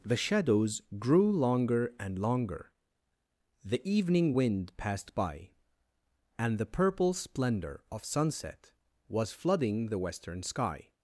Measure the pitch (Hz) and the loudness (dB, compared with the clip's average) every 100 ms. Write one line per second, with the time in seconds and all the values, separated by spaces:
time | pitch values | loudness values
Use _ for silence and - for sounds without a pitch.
0 | 104 113 - 208 151 107 110 107 _ 101 | 0 -2 0 0 4 4 2 -2 _ -6
1 | 120 170 208 196 123 123 120 120 120 - | 4 4 6 2 2 2 2 0 0 -4
2 | 98 92 107 123 110 87 - _ _ _ | -6 -2 0 0 -2 -6 -12 _ _ _
3 | _ _ _ _ _ _ 98 117 190 208 | _ _ _ _ _ _ -4 -4 0 0
4 | 175 175 165 131 127 98 92 - 104 101 | 4 4 4 4 2 2 -2 -6 -4 -4
5 | - - 90 76 90 _ _ _ _ _ | -6 -4 -4 -6 -16 _ _ _ _ _
6 | _ _ _ - 117 107 107 - 190 190 | _ _ _ -4 -2 0 -2 2 2 4
7 | 180 180 - - 127 110 76 69 _ 107 | 0 0 -6 -2 0 0 -4 -12 _ -12
8 | - 147 156 - 78 - _ _ _ _ | -4 0 0 -2 -10 -14 _ _ _ _
9 | _ 110 110 - 170 190 117 107 113 104 | _ -2 -2 -4 -2 0 2 0 -2 -2
10 | 87 - - 90 90 - 110 73 - _ | -4 -6 -10 -8 -6 -2 -4 -4 -14 _